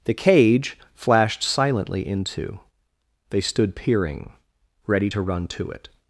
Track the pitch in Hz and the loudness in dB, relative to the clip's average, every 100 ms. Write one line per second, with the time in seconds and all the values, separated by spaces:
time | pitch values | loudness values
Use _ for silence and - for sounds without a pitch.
0 | - 117 190 180 113 123 139 - - _ | -4 0 4 6 6 4 0 -14 -20 _
1 | - 113 110 - - - 139 117 92 92 | 2 4 4 0 -4 0 0 -2 -4 -6
2 | - 98 98 - 98 101 _ _ _ _ | -4 -4 -4 -6 -8 -10 _ _ _ _
3 | _ _ _ 101 - - 104 - - 110 | _ _ _ -4 -2 0 0 0 -2 0
4 | 85 69 - - _ _ _ _ - 98 | 0 -6 -14 -20 _ _ _ _ -2 0
5 | 101 104 92 90 87 - 92 - - _ | 0 -2 -4 -4 -6 -8 -8 -10 -18 _